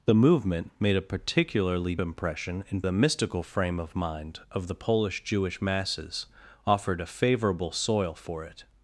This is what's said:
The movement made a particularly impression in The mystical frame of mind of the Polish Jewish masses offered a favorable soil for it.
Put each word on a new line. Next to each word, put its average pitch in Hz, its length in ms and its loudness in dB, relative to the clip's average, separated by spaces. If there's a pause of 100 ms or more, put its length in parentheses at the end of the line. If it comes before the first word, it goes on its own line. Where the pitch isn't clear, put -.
The 113 100 6
movement 110 640 4
made 104 160 4
a 95 60 4
particularly 90 1000 0
impression 87 720 -4
in 95 140 -2
The 92 100 0
mystical 113 500 0
frame 90 360 -2
of 82 160 -8
mind 80 460 -6 (100)
of 92 160 -6
the 92 80 -6
Polish 110 480 -2
Jewish 95 380 -2
masses 95 680 -4 (400)
offered 101 340 2
a 82 60 -6
favorable 107 640 0
soil 98 440 0
for 80 300 -8
it. - 200 -18 (180)